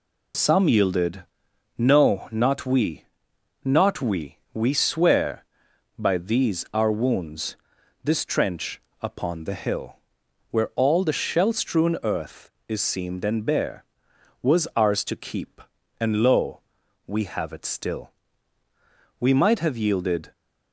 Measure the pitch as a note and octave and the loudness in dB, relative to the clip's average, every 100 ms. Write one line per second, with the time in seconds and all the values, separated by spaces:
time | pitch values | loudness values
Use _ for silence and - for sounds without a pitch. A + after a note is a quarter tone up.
0 | _ _ _ - - E3+ F3+ A2+ G2 F2+ | _ _ _ -4 2 4 4 4 4 2
1 | F2 F2+ - _ _ _ _ - B2 D3 | -2 -4 -18 _ _ _ _ -2 4 6
2 | C3+ G2 - A2 B2 C#3 B2+ C3 G2 D2 | 4 2 -4 0 0 0 0 0 0 -4
3 | _ _ _ _ _ _ C3+ C#3+ G3 G3 | _ _ _ _ _ _ 0 2 2 0
4 | B2 F#2 C#2+ _ _ A2+ A#2 C#3+ - - | -2 -2 -4 _ _ -2 -2 0 -4 2
5 | E3+ A2 D2+ - _ _ _ _ _ - | 4 4 2 -6 _ _ _ _ _ -4
6 | G#2+ F#2 F#2 A#2+ B2 F2+ - A2 A2 G#2+ | -2 -2 0 0 0 -2 -4 -2 0 0
7 | B2+ A2 D#2+ D#2 - - _ _ _ _ | 0 -2 -4 -8 -10 -12 _ _ _ _
8 | C3+ D#3+ - - G#2 E2+ - - _ _ | -4 -2 -2 -2 -2 -2 -8 -12 _ _
9 | G#2+ - F2 E2+ E2 F#2+ B2 F2 B1+ - | -10 -6 -6 -4 -6 -6 -4 -4 -6 -16
10 | _ _ _ _ _ A2+ A2 - C3 E3+ | _ _ _ _ _ -2 -2 0 2 2
11 | E3+ - - E3 G#3 A3 - E3+ E3+ E3 | 0 -2 -2 0 0 -2 -2 0 0 0
12 | A2 F#2 D2+ - - _ - G#2+ - F#2+ | -2 -2 -6 -16 -20 _ -8 -4 -4 -4
13 | F2+ F#2 G#2 A2+ A2+ D3 D#2 G#1 _ _ | -4 -4 -2 -2 0 -2 -2 -8 _ _
14 | _ _ _ _ B2 F3 - - G#2+ G#2 | _ _ _ _ 2 2 2 2 2 2
15 | - G#2+ - G2+ - - - _ _ _ | -4 -8 -6 -6 -8 -14 -20 _ _ _
16 | A2+ G#2+ A#2+ A#2 C#2+ - _ _ _ _ | -2 2 4 4 0 -8 _ _ _ _
17 | - G#2 G2+ - D#2+ D#2 - - F#2 D2+ | -6 -4 -4 -6 -8 -8 -10 -6 -6 -6
18 | B1 _ _ _ _ _ _ _ _ _ | -10 _ _ _ _ _ _ _ _ _
19 | _ _ B2+ C3+ F#3+ A3+ D#3+ A#2+ G#2+ G2 | _ _ 2 4 4 2 0 0 0 0
20 | F2+ E2+ D#2+ _ _ _ _ | 0 -2 -4 _ _ _ _